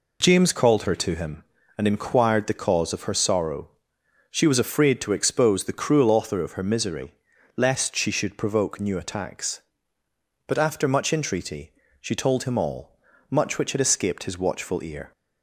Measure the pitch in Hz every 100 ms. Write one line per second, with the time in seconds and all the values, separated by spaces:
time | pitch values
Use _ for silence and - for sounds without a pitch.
0 | _ _ - 180 180 - 120 107 - 85
1 | - 82 80 76 _ _ _ - 104 104
2 | - 131 113 110 104 - - 87 82 95
3 | - 98 - 92 80 73 - _ _ _
4 | _ _ _ - 143 127 110 - 147 127
5 | - 95 - - 120 95 - - - 147
6 | 117 110 - 98 78 - 95 113 107 76
7 | 67 _ _ _ _ - 127 131 - -
8 | - - 101 - 110 107 92 - 104 92
9 | 85 107 92 - - - _ _ _ _
10 | _ _ _ _ - 139 156 - 139 135
11 | - 160 143 92 - 76 73 _ _ _
12 | - 117 135 127 127 120 80 64 - _
13 | _ _ _ 139 - - 147 135 131 -
14 | 98 - - 90 90 - - 87 82 73
15 | - _ _ _